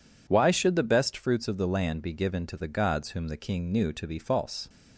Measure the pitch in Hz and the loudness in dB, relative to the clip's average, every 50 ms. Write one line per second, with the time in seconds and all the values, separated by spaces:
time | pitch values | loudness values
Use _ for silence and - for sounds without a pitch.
0 | _ - - - - - 92 107 127 170 180 - - 185 180 165 131 113 117 123 | _ -20 -20 -20 -2 2 4 6 6 6 4 4 2 2 2 2 2 4 4 4
1 | 135 - - - - 131 123 117 - - 101 92 95 90 92 98 92 82 78 80 | 4 0 -6 -4 0 0 0 0 0 -4 -2 0 0 0 2 0 0 0 -2 -2
2 | 76 82 80 78 95 95 92 87 87 - - 82 85 80 76 110 104 95 78 76 | -4 -6 -2 0 0 0 0 -2 -4 -4 -6 -8 -8 -4 -2 0 0 2 0 0
3 | 76 - - 87 82 80 76 76 - - 98 87 87 85 95 117 104 78 76 - | -2 -4 -6 -4 -4 -4 -6 -6 -6 -4 -4 -2 -2 0 0 0 0 0 -2 -6
4 | - 76 80 80 - - 131 113 - - - - - - - - - - - | -8 -8 -8 -8 -4 -2 -2 -2 -2 -4 -10 -12 -14 -14 -18 -20 -20 -20 -20